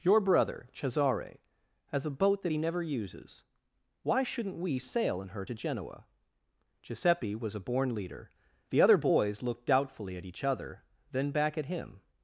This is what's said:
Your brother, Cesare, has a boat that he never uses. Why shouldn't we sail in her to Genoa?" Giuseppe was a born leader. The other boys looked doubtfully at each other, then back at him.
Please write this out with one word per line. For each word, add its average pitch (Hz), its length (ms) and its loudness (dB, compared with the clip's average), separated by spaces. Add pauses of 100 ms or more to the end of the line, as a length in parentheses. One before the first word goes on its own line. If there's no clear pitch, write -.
Your 202 180 6
brother, 175 540 2
Cesare, 123 640 0 (500)
has 143 180 -4
a 151 60 -2
boat 196 300 2
that 175 100 -2
he 156 80 0
never 165 240 0
uses. 117 600 -4 (600)
Why 220 200 2
shouldn't 202 340 -4
we 165 220 0
sail 127 420 -2
in 95 100 -6
her 98 160 -6
to 117 120 -4
Genoa?" 113 500 -6 (800)
Giuseppe 117 520 0
was 110 200 -4
a 101 60 -4
born 127 340 -2
leader. 85 340 -8 (420)
The 127 100 4
other 208 160 8
boys 135 440 2
looked 120 260 -4
doubtfully 131 500 0
at 90 80 -8
each 90 180 -8
other, 90 400 -4 (280)
then 139 200 -2
back 151 260 -2
at 143 100 -4
him. 135 340 -8 (220)